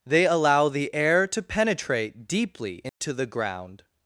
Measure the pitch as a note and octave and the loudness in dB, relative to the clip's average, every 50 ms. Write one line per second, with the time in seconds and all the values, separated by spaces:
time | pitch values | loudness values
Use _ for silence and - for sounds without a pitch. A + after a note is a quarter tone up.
0 | _ B2+ D3 E3 F#3 E3 E3+ E3 D3+ D3 C#3+ C#3+ D3 D3+ C3+ C#3+ C#3+ - - D3+ | _ 2 4 4 4 4 4 4 4 4 6 6 4 2 0 -2 -4 -2 -2 0
1 | D3+ D#3 E3 F3+ F#3+ G3 - A3 F#3+ - - G#3+ A3 A3 G3 - - - C3+ A#2 | 2 2 4 2 2 0 -4 -8 -8 -6 -2 0 0 0 0 -4 -2 -2 -2 -2
2 | A2 G#2+ - A2+ A2+ - E3 G#3 A#3+ F#3+ _ - A#2+ G2+ F2+ E2+ - C3 _ _ | -2 -4 -8 -16 -10 -4 -2 -2 -2 -4 _ -10 -8 -8 -8 -10 -12 -14 _ _
3 | - D#3 C3+ B2 C3+ A#2 - A#2+ A2 G2+ F#2 F2+ F2+ F#2 F#2+ G2 _ _ _ _ | -8 -8 -4 -4 -6 -4 -4 -4 -4 -4 -6 -8 -12 -16 -18 -20 _ _ _ _
4 | _ | _